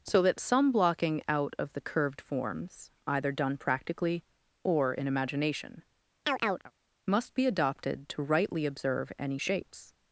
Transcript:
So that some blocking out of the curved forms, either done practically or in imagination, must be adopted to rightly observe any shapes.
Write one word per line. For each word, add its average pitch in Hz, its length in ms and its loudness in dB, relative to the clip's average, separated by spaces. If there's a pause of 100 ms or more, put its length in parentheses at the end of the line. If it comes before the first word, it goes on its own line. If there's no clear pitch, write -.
So - 200 4
that 180 160 4
some 269 320 4
blocking 170 560 2
out 147 320 0
of 147 140 -4
the 143 80 -6
curved 143 400 -2
forms, 123 720 -6 (140)
either 143 260 0
done 139 260 -2
practically 170 680 -2 (400)
or 147 300 2
in 139 140 -4
imagination, 143 760 -2 (1200)
must 202 280 0
be 262 120 2
adopted 139 640 0
to 147 120 -4
rightly 156 420 0
observe 135 540 -2
any 139 200 -4
shapes. - 580 -6 (180)